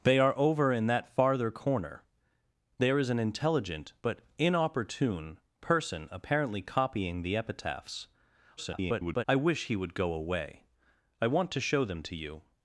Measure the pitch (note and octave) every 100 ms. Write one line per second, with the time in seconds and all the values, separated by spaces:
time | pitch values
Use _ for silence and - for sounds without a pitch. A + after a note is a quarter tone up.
0 | B2+ C3 C3+ C3 D3+ D3+ C3+ A#2+ A2 A#2+
1 | - - C3 C3+ A2+ - C#3 B2+ D2+ -
2 | _ _ _ _ _ _ _ - B2+ C#3
3 | B2+ A#2+ A2 G#2+ D3+ D#3 F#2+ D#2 D2 _
4 | - - _ - E3 F3 D#3+ C3 G#2+ -
5 | C3 F2 D#2 D#2+ _ _ - E3 - E2+
6 | D#2 F#2+ - D3 C#3 G#2 F#2+ - C3 G#2+
7 | F#2 F2 F2 G#2+ A2+ - E2 C2+ - -
8 | - _ _ _ _ - - F2 F#2 G#2+
9 | E2+ E2 A2+ C3+ D#3+ D3+ - G#2 F2+ F#2
10 | F2 D#2+ D#2+ F2+ D2 - _ _ _ _
11 | _ _ A#2 D3+ F3+ C#3 - C#3+ A#2 E2+
12 | D2+ E2+ D2+ D#2 _ _